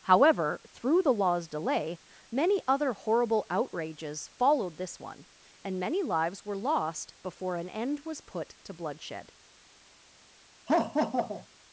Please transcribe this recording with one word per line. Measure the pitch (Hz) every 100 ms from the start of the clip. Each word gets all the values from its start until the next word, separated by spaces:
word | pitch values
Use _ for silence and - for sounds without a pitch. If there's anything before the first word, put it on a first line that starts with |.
However, | - 190 285 214 151 175 -
through | - 247 339
the | 330
law's | 220 185 175 165
delay, | 151 190 277 160 175 - - -
many | 240 349 403 -
other | 269 285
horrible | 214 - 233 233 220 -
outrages | 185 254 180 160 156 156 151 - -
followed | 254 294 185 160
this | 180 -
one, | 107 104 180 - - -
and | 202 185
many | 185 359
lives | 294 165 165 202
were | 208 196
lost | 233 302 160 160 - -
before | 185 - 185 175
an | 175
end | 214 247 285
was | 320 311
put | - 180 160 -
to | -
bloodshed. | 170 170 151 - 98 - - - - - - - - - - - - - - - 320 - 294 - 254 208 196 - - -